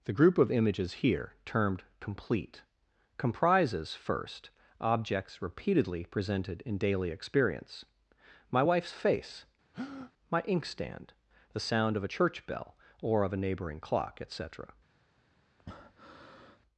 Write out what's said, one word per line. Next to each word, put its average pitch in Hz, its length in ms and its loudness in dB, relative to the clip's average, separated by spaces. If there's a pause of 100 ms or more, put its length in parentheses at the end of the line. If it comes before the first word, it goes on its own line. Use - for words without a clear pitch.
The 107 80 -2
group 165 260 6
of 120 100 6
images 107 440 2
here - 420 0 (100)
termed 101 380 0 (160)
complete - 640 -6 (540)
comprises 123 760 2
first, - 560 -6 (300)
objects 113 640 -2
repeatedly 92 640 0
presented 95 580 -2
in 101 160 -4
daily 95 320 2
experience - 720 -2 (640)
my 127 140 4
wife's 170 320 2
face, - 500 -2 (880)
my 165 160 0
inkstand, - 680 -4 (380)
the - 80 -4
sound 110 380 0
of 98 80 -2
a 98 100 -6
church - 320 0
bell - 320 -10 (240)
or 110 220 2
of 95 100 0
a 101 40 -2
neighboring 90 440 -4
clock, - 400 -2
et - 100 -12
cetera. - 440 -12 (2000)